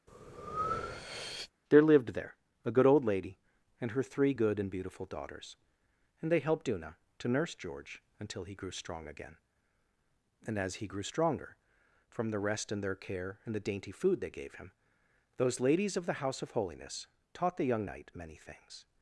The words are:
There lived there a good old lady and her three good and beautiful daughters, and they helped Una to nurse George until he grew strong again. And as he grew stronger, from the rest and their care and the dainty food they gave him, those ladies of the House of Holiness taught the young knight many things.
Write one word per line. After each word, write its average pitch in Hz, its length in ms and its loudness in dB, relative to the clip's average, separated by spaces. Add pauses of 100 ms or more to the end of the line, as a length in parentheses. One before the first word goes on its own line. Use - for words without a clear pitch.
(1700)
There 147 140 10
lived 135 320 6
there - 220 -8 (280)
a 123 60 -2
good 127 160 6
old 139 180 8
lady 95 340 -2 (420)
and 117 100 -2
her 127 120 0
three 139 320 2
good 107 260 2
and 98 120 -2
beautiful 92 360 -6
daughters, 76 500 -10 (640)
and 160 100 -2
they 170 80 6
helped 156 300 0
Una 82 280 -4 (220)
to 127 100 -2
nurse 143 260 2
George 73 480 -12 (160)
until 104 240 -8
he 95 120 -10
grew 92 160 -8
strong 80 360 -10
again. 76 300 -14 (1080)
And 110 120 0
as 92 160 -2
he 104 120 -8
grew 98 160 -6
stronger, 156 540 -2 (520)
from 113 200 -4
the 107 100 -2
rest 104 320 -2
and 101 120 -2
their 95 120 -2
care 95 500 -8
and 113 100 -4
the 104 60 -2
dainty 101 300 -4
food 180 300 2
they 85 100 -4
gave 71 240 -12
him, 85 180 -16 (640)
those 123 220 2
ladies 175 380 4
of 175 80 -2
the 175 160 -2
House 135 220 -2
of 143 80 -8
Holiness 78 560 -4 (260)
taught 175 240 -2
the 165 80 0
young 110 220 2
knight 71 280 -10
many 80 220 -12
things. - 500 -18 (160)